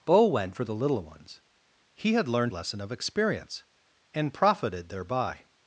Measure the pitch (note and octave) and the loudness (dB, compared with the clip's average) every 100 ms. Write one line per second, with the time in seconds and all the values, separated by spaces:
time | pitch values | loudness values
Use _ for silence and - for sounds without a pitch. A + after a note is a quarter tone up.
0 | - F#3 A3+ B2 F#2+ F#2+ A2+ A2 C#3+ B2 | 6 6 6 2 -2 -4 -4 -2 0 -2
1 | D#2+ - - - _ _ _ _ _ - | -4 -18 -20 -20 _ _ _ _ _ -4
2 | G#3+ A3+ D3 A#2+ A#2+ F2+ - G#2 G2+ A#2+ | 0 2 2 2 2 -2 -8 -8 -8 -8
3 | - - G#3+ G#2+ - - _ _ _ _ | -6 -2 -2 -2 -8 -18 _ _ _ _
4 | _ D#3 D3+ - G3+ G#3 A2+ F2+ E2+ F#2+ | _ -4 -4 2 2 4 -2 -6 -8 -10
5 | F2+ B2+ G#2 D2+ _ _ | -4 -2 -2 -6 _ _